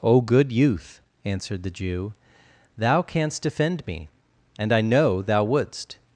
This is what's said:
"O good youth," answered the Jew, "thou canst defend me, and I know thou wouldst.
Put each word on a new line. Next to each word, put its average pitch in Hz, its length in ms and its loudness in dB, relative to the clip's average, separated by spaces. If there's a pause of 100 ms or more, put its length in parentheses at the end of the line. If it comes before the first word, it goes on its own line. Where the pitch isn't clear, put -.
"O 120 180 6
good 123 300 2
youth," 120 500 0 (220)
answered 98 400 -6
the 95 60 -6
Jew, 92 440 -6 (640)
"thou 127 240 2
canst 156 420 -4
defend 156 420 -2
me, 78 240 -10 (480)
and 107 160 0
I 110 80 4
know 113 400 2
thou 104 220 2
wouldst. 117 540 -4 (180)